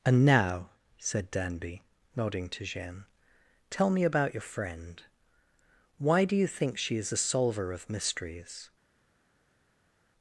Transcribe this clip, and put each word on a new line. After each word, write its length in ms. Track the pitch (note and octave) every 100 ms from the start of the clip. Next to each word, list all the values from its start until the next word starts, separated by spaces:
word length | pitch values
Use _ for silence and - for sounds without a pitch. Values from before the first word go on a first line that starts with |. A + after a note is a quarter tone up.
"And 220 | - B2
now," 460 | C#3 C3 F#2 F2+ F2 _ _ _
said 320 | - A2 F#2
Danby, 540 | G2 F2+ E2+ F2 F2+ _ _ _
nodding 340 | - G#2+ G2 F2
to 160 | -
Jeanne, 400 | F#2+ F#2+ F2 F#2 G2+ _ _ _ _ _ _
"tell 220 | - G3
me 120 | F#3
about 320 | F3 D3+ C#3
your 100 | A2
friend. 600 | - - F#2+ E2 E2+ F2 - _ _ _ _ _ _ _ _ _
Why 260 | C#3+ E3+
do 120 | F#3+ G3
you 100 | F#3
think 320 | - C#3 A2
she 220 | - A2+
is 160 | G2+
a 140 | A2 -
solver 440 | C3 B2 G#2+ F2+
of 160 | F2+ -
mysteries?" 840 | G#2+ - - E2+ E2+ E2+ - - _ _ _ _ _ _ _ _ _ _ _ _ _ _ _